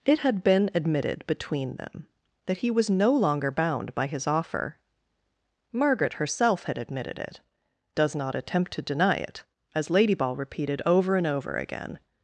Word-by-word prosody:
It 295 +3 +5
had 255 -10 +1
been 195 +1 +5
admitted 155 -4 -1
between 145 -5 -3
them - - -13 0.4
that 185 0 -1
he 240 - -1
was 230 -2 +2
no 200 +5 +5
longer 145 - +2
bound 160 0 -1
by 135 - 0
his 140 -2 -5
offer. 155 +2 -2 0.9
Margaret 270 +2 +2
herself 175 +7 +1
had - - -4
admitted 125 +1 -7
it, - - -10 0.5
"does 155 0 +2
not 135 -2 -3
attempt 180 0 -2
to - - -5
deny 145 - +2
it," - - -8 0.3
as 155 +1 -1
Lady 200 +3 +5
Ball 130 -7 -1
repeated 140 +1 -4
over 185 +2 +4
and 180 -3 +2
over 140 -3 -3
again. - - -6
165 Hz, 165 wpm, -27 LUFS, 145-195 Hz, 0.9 s, It